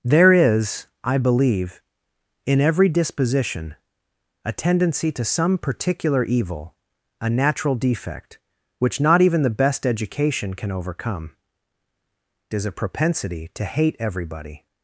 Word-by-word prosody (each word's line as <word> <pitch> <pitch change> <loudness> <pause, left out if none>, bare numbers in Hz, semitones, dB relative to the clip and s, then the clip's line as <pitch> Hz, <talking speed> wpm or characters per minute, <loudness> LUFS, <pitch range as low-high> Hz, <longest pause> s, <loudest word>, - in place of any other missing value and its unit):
"'There 165 +9 +8
is, 110 - +3 0.2
I 130 +2 0
believe, 120 -8 +1 0.6
in 135 0 +3
every 165 +7 +4
disposition 135 - -1 0.7
a - - -3
tendency 170 -2 0
to 125 -5 -5
some 170 - +1
particular 155 -2 -1
evil, 90 -11 -3 0.5
a 115 - -3
natural 140 +3 +1
defect, 125 -2 -5 0.4
which 125 +3 0
not 165 +5 +5
even 170 -4 +4
the 130 - +2
best 135 +5 0
education 115 -2 -2
can 100 +1 -6
overcome.' 90 - -7 1.2
"'Is 105 0 -3
a 105 - -3
propensity 95 - -3
to 105 - -4
hate 155 +6 0
everybody. 80 -8 -7
125 Hz, 120 wpm, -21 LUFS, 100-155 Hz, 1.2 s, There